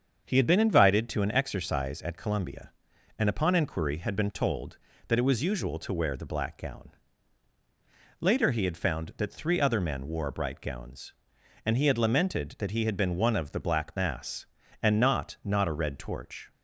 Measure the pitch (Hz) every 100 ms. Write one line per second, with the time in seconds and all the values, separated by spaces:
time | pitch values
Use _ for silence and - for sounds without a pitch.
0 | _ _ - 131 120 185 220 160 98 101
1 | 120 - 101 127 135 95 - 71 67 69
2 | 85 85 107 104 76 - - _ _ _
3 | _ - 104 - 160 180 147 - 73 76
4 | 92 98 104 - 104 67 71 - _ _
5 | - 117 131 113 160 202 95 78 - 87
6 | 80 67 78 76 69 - 71 58 - _
7 | _ _ _ _ _ _ _ _ _ _
8 | - _ 170 226 185 117 92 85 90 80
9 | 80 - 104 - 160 175 139 113 85 67
10 | 67 80 73 67 69 67 - 62 60 67
11 | - _ _ _ _ _ - 135 147 117
12 | 110 131 185 - 73 - 98 113 110 95
13 | 92 87 113 104 73 87 87 78 76 -
14 | 90 64 - - - _ _ - 110 107
15 | 127 104 - - 101 101 92 78 78 69
16 | - 73 67 - - _